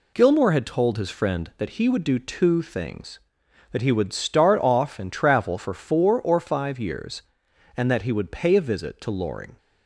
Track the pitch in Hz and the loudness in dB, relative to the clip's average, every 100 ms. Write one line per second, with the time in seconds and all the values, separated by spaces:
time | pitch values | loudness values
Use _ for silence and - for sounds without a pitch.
0 | _ - 247 302 240 156 117 - 120 110 | _ 4 6 6 4 2 -2 0 0 0
1 | 95 - 101 90 82 _ 107 - 240 254 | -6 -2 0 0 -6 _ -8 0 0 0
2 | 156 127 - - 180 170 160 - 80 50 | 0 -2 -4 0 2 2 -2 -8 -8 -10
3 | - - _ _ _ _ _ 127 127 110 | -18 -20 _ _ _ _ _ -2 0 2
4 | 101 - - 156 170 208 127 123 143 - | 0 -4 -2 2 4 4 2 0 -2 -8
5 | 95 - 151 131 101 90 - 92 - 160 | -10 -2 2 2 0 -6 -6 -10 -2 2
6 | 185 233 - 170 - 143 139 127 101 67 | 2 2 0 -2 0 -4 -4 -6 -6 -6
7 | - - _ _ _ _ _ - 123 120 | -10 -16 _ _ _ _ _ -4 0 0
8 | 107 104 95 - 170 196 143 101 78 - | 0 -2 -4 -2 2 2 2 -4 -6 -8
9 | - 98 85 53 - - _ _ | -6 -4 -4 -6 -12 -18 _ _